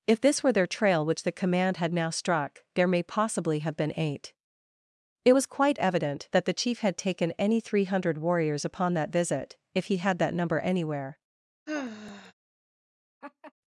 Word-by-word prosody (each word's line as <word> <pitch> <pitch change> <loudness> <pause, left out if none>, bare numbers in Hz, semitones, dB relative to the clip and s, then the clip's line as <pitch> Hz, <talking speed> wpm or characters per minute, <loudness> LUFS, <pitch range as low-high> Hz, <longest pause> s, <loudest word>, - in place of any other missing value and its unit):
If 225 0 +5
this 285 +4 +4
were 270 - +5
their 190 -6 +3
trail 180 -6 +2
which 160 0 -1
the 180 - 0
command 185 0 0
had 170 -1 -1
now 165 -2 0
struck, 165 -4 -2
there 180 -1 +4
may 175 -1 +2
possibly 195 -6 -1
have 155 0 -5
been 155 -1 -1
eight. 150 -3 -5 0.9
It 250 - +9
was 265 0 +5
quite 280 +1 +1
evident 160 -6 -1
that 185 -2 +3
the 185 - 0
chief 240 +4 -1
had 195 -5 0
taken 180 -3 -2
any 215 +5 +1
three 205 -2 0
hundred 185 -5 -1
warriors 155 -3 0
upon 180 +2 -1
that 155 -3 -2
visit, 170 -6 -2 0.2
if 185 -2 -1
he 200 - 0
had 190 0 0
that - - +1
number 170 -3 0
anywhere. 155 -6 -3
175 Hz, 170 wpm, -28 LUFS, 160-195 Hz, 0.9 s, It